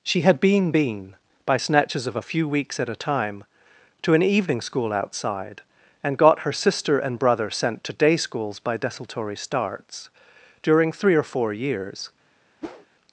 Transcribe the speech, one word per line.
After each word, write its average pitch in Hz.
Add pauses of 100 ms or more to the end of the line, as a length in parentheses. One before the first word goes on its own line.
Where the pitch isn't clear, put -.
She -
had 151
been 196
been, 110 (320)
by 135
snatches 143
of 113
a 113
few 160
weeks 143
at 123
a 110
time, 107 (580)
to 165
an 160
evening 185
school 113
outside, 101 (420)
and 143
got 156
her 143
sister -
and 123
brother 117
sent -
to 117
day 156
schools 107
by 117
desultory 110
starts, - (540)
during 160
three 190
or 151
four 117
years. 104 (1000)